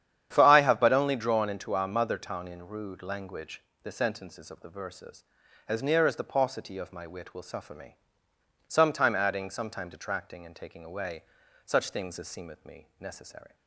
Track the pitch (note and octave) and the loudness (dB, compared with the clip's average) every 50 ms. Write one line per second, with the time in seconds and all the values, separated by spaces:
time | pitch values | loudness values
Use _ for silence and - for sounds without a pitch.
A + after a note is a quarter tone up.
0 | _ _ _ _ _ _ - - C3+ C#3+ D3 D3+ C#3+ C#3 A#2 - - A2+ C3 C3+ | _ _ _ _ _ _ 6 8 10 12 10 10 10 6 4 6 6 6 6 6
1 | C#3+ C#3+ C#3 A#2+ A2 A#2 A2+ A2 G#2+ G#2 G2+ G2 - A#2 G2+ F#2+ F#2+ F#2+ G2+ A2+ | 4 2 0 0 0 2 2 2 2 0 -4 -6 -4 -2 0 0 0 0 0 0
2 | A#2 A2 G#2+ F#2 - - G2+ F2 F2+ F2+ F2 F2 F2 F2+ G#2 G#2+ G#2+ G2 F#2 E2+ | 0 0 -2 -6 -4 -8 -8 -6 -6 -8 -12 -12 -12 -12 -10 -8 -8 -8 -10 -10
3 | F#2 F#2 G2 G2+ G2 F#2 F#2+ E2 D#2 - - - _ _ _ _ _ G#2 - - | -8 -8 -6 -6 -8 -10 -10 -10 -10 -10 -14 -18 _ _ _ _ _ -12 -4 -2
4 | B2+ A2+ G#2 - G2 F2 - - D#2+ - D#2+ - - E2+ E2 G2+ F#2+ F2+ E2+ - | -2 -2 -2 -6 -14 -16 -16 -18 -16 -16 -16 -16 -16 -14 -12 -10 -10 -10 -10 -14
5 | - - - - _ _ _ _ _ _ _ _ _ - A2 A2+ C3 C#3+ D#3+ E3 | -18 -18 -18 -20 _ _ _ _ _ _ _ _ _ -4 -4 -2 0 0 2 4
6 | D#3+ C#3+ B2 - A#2+ - - C#3 C3+ B2+ - A#2 - - G2 F#2+ F2+ - - F2 | 4 2 0 -2 -10 -2 2 0 2 2 0 -10 -10 -8 -8 -8 -8 -8 -10 -12
7 | E2+ E2 F2 F2+ E2+ - _ F#2 F2 - - G#2 - - D#2 D2+ C#2 A#1+ _ _ | -12 -10 -12 -12 -14 -12 _ -14 -12 -10 -10 -10 -10 -12 -16 -16 -16 -18 _ _
8 | _ _ _ _ _ _ _ _ _ _ _ _ _ _ - D#3+ D#3+ D#3 C#3 - | _ _ _ _ _ _ _ _ _ _ _ _ _ _ 4 4 4 4 4 2
9 | C#3 A#2+ G#2+ F#2+ G2+ G2 F#2 G2 F#2+ G2 - - A2+ F2+ - - F2+ F2 F2 F2+ | 2 4 4 4 2 2 0 0 -6 -6 -6 -8 -8 -8 -6 -8 -10 -10 -10 -12
10 | - - G2 F#2 - _ F#2 F2 E2+ E2+ E2+ - F2 D#2+ - E2+ E2 E2 F2 G2+ | -6 -6 -6 -6 -6 _ -16 -14 -14 -16 -14 -14 -14 -14 -14 -14 -14 -10 -8 -6
11 | G2 F2+ E2+ D#2 _ _ _ _ _ _ _ _ _ - - C3 - - - G#2+ | -6 -6 -8 -10 _ _ _ _ _ _ _ _ _ 2 2 2 2 2 -6 -6
12 | F#2+ F2+ F2 - E2+ - - G2+ F2 E2 D#2 _ _ - D2+ D#2 - _ _ _ | -6 -6 -8 -10 -12 -12 -12 -14 -12 -14 -16 _ _ -20 -20 -20 -20 _ _ _
13 | F#2+ F#2 E2+ - - - - - - - _ _ _ | -12 -12 -12 -14 -18 -18 -18 -20 -20 -20 _ _ _